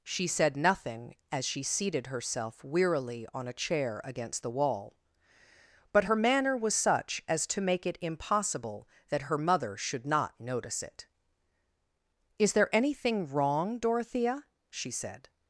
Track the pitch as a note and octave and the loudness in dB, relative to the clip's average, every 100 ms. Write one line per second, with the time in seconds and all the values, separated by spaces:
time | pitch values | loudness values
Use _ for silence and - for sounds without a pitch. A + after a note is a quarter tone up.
0 | - - F3 - D#3 C#3 E3+ F#3+ C3 A2+ | -6 -4 -2 2 2 4 2 2 -4 -10
1 | A#2+ - _ C#3 - C#3+ C3+ - G3 D3+ | -14 -18 _ -4 -4 -4 -2 -2 0 -2
2 | B2 C3 - B2+ A2+ - C#3 E3 F#3 D3+ | -4 -6 -4 -4 -6 -8 -2 2 2 2
3 | B2 A#2+ A2+ C3+ B2 - - D#3+ B2+ G#2+ | -2 -8 -8 -8 -8 -6 -2 0 0 -4
4 | C3+ B2+ A2+ - B2 B2+ C#3+ G#2 G#2+ _ | -8 -8 -6 -6 -4 0 0 0 -8 _
5 | _ _ _ _ - - - _ _ G#3 | _ _ _ _ -20 -20 -20 _ _ 4
6 | G3 A3 A#3 C4+ C4+ C4 A3 - G#3+ E3+ | 6 4 6 4 2 2 0 2 4 4
7 | - - - D#3+ - - F#3+ F3+ F3+ - | 2 -8 -2 -2 0 0 2 2 0 -4
8 | E3+ D#3+ - G#3 G3 C#3 A#2 G#2 - _ | -6 -6 0 0 2 -4 -6 -10 -14 _
9 | _ D3 C#3 D3+ D#3+ F3+ A2+ G2 - C3 | _ -4 0 0 4 2 0 -6 -6 -6
10 | C3 D3+ A#2+ _ A#2 B2 - - - - | 0 0 0 _ -6 -4 -4 -8 -8 -14
11 | - _ _ _ _ _ _ _ _ _ | -20 _ _ _ _ _ _ _ _ _
12 | _ _ _ - G#3 G#3+ G3+ A3 C#4 C#4 | _ _ _ 0 4 4 4 4 2 0
13 | A#3+ A3 D#3 C#3+ C#3 D3 F#3+ A#3+ A3+ A#3 | -2 0 0 0 2 2 -2 -2 0 0
14 | A#3 B3 A#3 C#4 - _ _ - B2+ - | -2 0 0 -2 -10 _ _ -10 -8 -8
15 | G#2 - - _ | -8 -12 -20 _